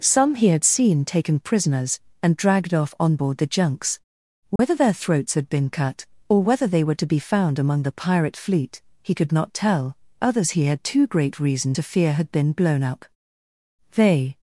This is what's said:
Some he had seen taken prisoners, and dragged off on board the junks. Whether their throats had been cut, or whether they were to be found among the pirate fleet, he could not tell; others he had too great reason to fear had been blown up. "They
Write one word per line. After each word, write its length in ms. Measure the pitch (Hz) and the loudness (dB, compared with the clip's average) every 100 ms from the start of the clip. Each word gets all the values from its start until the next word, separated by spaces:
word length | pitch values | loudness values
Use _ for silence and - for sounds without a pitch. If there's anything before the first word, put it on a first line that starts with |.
Some 300 | - 262 277 | 2 2 2
he 140 | 262 220 | 4 2
had 160 | 156 | 4
seen 420 | - - 240 151 | 2 2 2 2
taken 320 | 143 170 156 151 | 0 -2 0 -2
prisoners, 600 | - 220 160 135 127 - - _ | 0 0 0 -2 -4 -8 -10 _
and 120 | 170 | -2
dragged 380 | 165 196 196 175 | 2 2 0 0
off 220 | 165 147 - | -2 -2 -2
on 180 | 165 151 | 0 0
board 200 | 139 135 | -2 -2
the 100 | 147 | -2
junks. 540 | - 170 131 - - _ _ _ _ _ | 0 -2 -2 -6 -8 _ _ _ _ _
Whether 260 | 202 254 | -2 0
their 200 | 320 262 | 2 2
throats 400 | 175 - 151 127 | 0 0 -2 0
had 160 | 151 139 | -4 -2
been 180 | 147 135 | -2 -2
cut, 380 | - 135 - - - _ | -2 -4 -6 -20 -20 _
or 120 | 208 | 0
whether 240 | 190 262 240 | 2 0 2
they 180 | 170 | 0
were 120 | 156 151 | 0 -2
to 100 | 156 | -2
be 140 | 151 | -2
found 400 | - 208 175 139 | 0 0 0 0
among 220 | 143 143 | 0 0
the 100 | 139 | -4
pirate 460 | - 175 180 156 - | -4 -2 0 0 -4
fleet, 420 | - 180 131 - - _ | -2 -2 -2 -10 -20 _
he 120 | - | -6
could 200 | 180 156 | -2 0
not 180 | 160 160 | 0 -2
tell; 460 | - 208 175 131 - - _ | -4 -2 0 -4 -10 -20 _
others 300 | 254 233 170 | -2 0 -2
he 120 | 175 | 0
had 220 | 143 147 - | 0 -2 -2
too 220 | 277 285 | 0 2
great 340 | 170 139 139 | 0 -2 -2
reason 340 | 143 131 135 | -2 -2 -2
to 100 | 135 | -4
fear 300 | 151 185 165 | -2 0 0
had 180 | 147 160 | 0 -2
been 220 | 156 147 | 0 0
blown 320 | 156 175 143 | 0 0 0
up. 220 | 135 131 - _ _ _ _ _ _ _ _ | -2 -6 -16 _ _ _ _ _ _ _ _
"They 420 | - 214 156 131 - _ | 2 4 4 0 -8 _